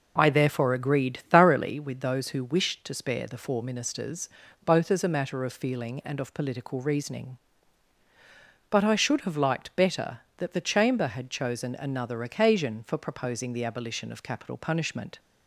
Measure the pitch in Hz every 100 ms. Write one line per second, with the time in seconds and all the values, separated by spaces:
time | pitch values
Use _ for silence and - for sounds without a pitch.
0 | _ - 151 143 147 - 131 127 127 143
1 | 131 123 - 170 180 127 - 135 143 131
2 | 135 131 - 135 123 165 - - - 139
3 | - 123 120 127 - 123 123 123 117 -
4 | 113 170 - - - _ - 165 165 185
5 | 185 151 131 135 127 - 131 127 117 135
6 | - 139 135 - 143 127 - 131 139 147
7 | - 123 127 127 _ _ _ _ _ _
8 | _ _ - - - _ _ 208 208 214
9 | - 285 - 151 135 123 - - 185 -
10 | - - _ _ 175 180 - 208 226 247
11 | 143 110 131 - 127 120 123 123 139 131
12 | 117 117 120 - 220 214 139 110 - 151
13 | - - 127 120 127 120 117 110 117 -
14 | 113 117 - 120 - 123 - 160 151 -
15 | - - _ _